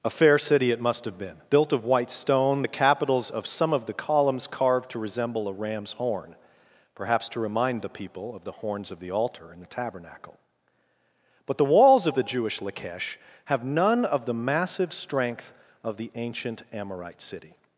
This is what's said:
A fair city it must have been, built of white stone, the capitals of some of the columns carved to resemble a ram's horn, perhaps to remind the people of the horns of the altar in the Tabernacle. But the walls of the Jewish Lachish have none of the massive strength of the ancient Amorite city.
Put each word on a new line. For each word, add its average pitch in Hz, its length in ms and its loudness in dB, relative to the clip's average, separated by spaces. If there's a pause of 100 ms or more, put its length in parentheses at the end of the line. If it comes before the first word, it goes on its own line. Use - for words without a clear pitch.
A 113 60 0
fair 147 300 6
city 131 320 4
it 117 100 0
must 120 240 0
have 92 140 -8
been, 90 180 -10 (140)
built 151 200 4
of 117 140 0
white 123 240 2
stone, 139 540 2
the 131 80 -2
capitals 135 640 2
of - 180 -6
some 160 240 0
of 120 140 0
the 110 60 -6
columns 143 540 2
carved 127 440 2
to 117 80 -6
resemble 110 500 -4
a 98 40 -6
ram's 104 400 -6
horn, 95 440 -4 (580)
perhaps 110 360 -2
to 120 100 -4
remind 113 420 0
the 98 60 -8
people 101 440 -10
of 90 120 -16
the 95 80 -8
horns 101 400 -6
of 85 80 -14
the 90 100 -10
altar 92 420 -4
in 87 60 -18
the 90 80 -18
Tabernacle. 87 720 -12 (1080)
But 139 100 -2
the 147 80 4
walls 208 420 8
of 151 80 2
the 127 80 4
Jewish 120 380 -2
Lachish 95 580 -8 (260)
have 127 200 0
none 196 400 2
of 127 200 0
the 117 100 -2
massive 151 580 -2
strength 123 580 -4 (320)
of 110 140 -4
the 113 180 -8
ancient 117 480 -6 (100)
Amorite 95 480 -10
city. 85 340 -12 (220)